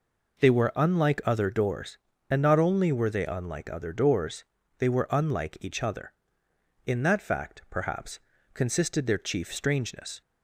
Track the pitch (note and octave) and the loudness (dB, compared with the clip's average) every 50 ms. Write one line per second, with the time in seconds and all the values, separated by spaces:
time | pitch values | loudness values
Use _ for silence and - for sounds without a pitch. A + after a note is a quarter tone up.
0 | _ _ _ _ _ _ _ _ - C3 A#2+ A#2+ A#2 A#2 - - D3 E3+ F3+ E3+ | _ _ _ _ _ _ _ _ 6 6 6 6 2 2 2 0 2 2 4 4
1 | D#3 D3 C#3+ - - - A#2 G#2+ G#2 F#2+ - A2 G#2+ G2+ E2 G1+ - - - _ | 4 2 2 2 0 0 0 2 0 0 2 0 0 0 0 -4 -10 -14 -18 _
2 | _ _ _ _ _ _ C3+ C#3 C#3 D3 D#3 D3+ E3 F3 F#3+ G3 F#3 E3+ C#3+ A#2+ | _ _ _ _ _ _ -2 2 4 4 6 6 4 2 2 2 2 2 2 2
3 | A#2 A2 G2+ G2+ E2+ - D#2+ F#2 F2+ F2 D#2 D2 - - - E2 E2+ E2+ E2 - | 0 0 0 -2 -2 -2 -4 -6 -6 -8 -10 -10 -8 -10 -10 -8 -8 -8 -2 2
4 | B2+ D3 C3+ G2 D#2+ D2+ - - _ _ _ _ _ _ _ _ B2+ B2+ B2 B2+ | 2 2 2 2 0 -4 -8 -14 _ _ _ _ _ _ _ _ -2 0 0 0
5 | - - B2+ C#3+ D#3 D#3+ B2 E2 D#2 D#2+ - - - F#2+ - - - A2 G2 - | -2 0 0 0 0 0 -2 -4 -4 -6 -8 -10 -12 -8 -6 -4 -4 -4 -6 -6
6 | - - _ _ _ _ _ _ _ _ _ _ _ _ _ _ _ - B2+ A#2+ | -12 -16 _ _ _ _ _ _ _ _ _ _ _ _ _ _ _ -4 -2 0
7 | C3 E3 G#3 G3+ - - F#2 C#2 D2 - _ - - _ - F2+ F2+ - C2+ - | 2 0 0 0 -2 -4 -4 -4 -4 -12 _ -20 -20 _ -8 -6 -4 -4 -6 -8
8 | - - - - _ _ _ _ _ _ _ - C3 A#2 - - E3+ - - D#3 | -10 -14 -18 -18 _ _ _ _ _ _ _ -4 -4 -2 0 -2 -2 0 -2 -2
9 | C3+ A#2+ G#2 F#2 _ - - F#2+ E2+ - - - - C#3 C#3+ C#3 A#2+ - - - | 0 0 -2 0 _ -4 -6 -6 -6 -6 -10 -4 -2 0 0 0 -2 -4 -8 -12
10 | - - - - _ _ _ _ | -14 -14 -14 -14 _ _ _ _